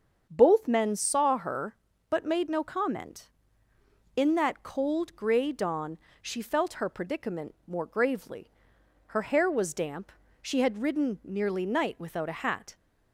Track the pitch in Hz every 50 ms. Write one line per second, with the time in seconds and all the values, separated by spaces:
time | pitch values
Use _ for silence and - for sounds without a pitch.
0 | _ _ _ _ _ _ 165 156 240 320 403 440 - 254 226 226 220 214 208 202
1 | - - - 285 294 277 262 220 165 135 123 127 151 214 _ _ _ _ _ _
2 | _ _ 311 - - 302 320 349 349 285 311 311 311 - - 370 415 359 214 139
3 | - 78 - - - _ _ _ _ _ _ _ _ _ _ _ _ _ _ _
4 | _ _ _ - 277 294 320 339 311 262 - - _ - - 269 269 285 302 320
5 | 349 - - - 208 220 226 240 269 294 277 - 196 175 165 156 156 151 160 -
6 | _ - - _ - - - 240 220 - - 302 349 349 - - 220 185 _ -
7 | 175 180 294 330 - 220 180 165 151 - - _ _ - 175 175 160 - _ 214
8 | 240 269 269 214 - - - 110 - _ _ _ _ _ _ _ _ _ _ _
9 | _ - - 214 196 - 262 294 349 370 311 240 190 165 - - 165 147 143 165
10 | 202 - - _ _ _ _ _ - - - 262 254 254 208 208 240 302 269 302
11 | 294 262 208 - - - 190 202 208 202 185 185 185 190 233 320 311 196 - -
12 | 170 160 - 175 156 160 160 - - 240 170 95 - - - _ _ _ _ _
13 | _ _